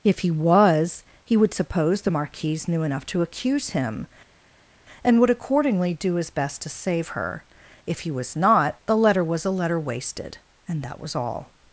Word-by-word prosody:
If 200 -4 +3
he 180 -3 0
was, 170 0 +4 0.2
he 230 - +2
would 215 -1 +4
suppose 185 +1 0
the 200 - 0
marquise 155 0 -3
knew 165 -2 0
enough 140 -3 -3
to 180 - -2
accuse 255 - -2
him, - - -4 1.0
and 240 -1 +6
would 245 0 +6
accordingly 240 -8 +1
do 175 +3 -2
his 170 -2 -2
best 140 -3 -4
to - - -6
save 165 +1 -3
her; - - -6 0.4
if 170 - -4
he 170 - -6
was 125 0 -6
not, 220 +7 +4
the 220 - +2
letter 210 -5 +4
was 165 +1 -3
a 190 0 -1
letter 170 -1 -1
wasted, 125 -4 -7 0.3
and 160 -5 -5
that 120 - -11
was 155 -1 -8
all. 120 - -6
170 Hz, 185 wpm, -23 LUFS, 155-200 Hz, 1.0 s, and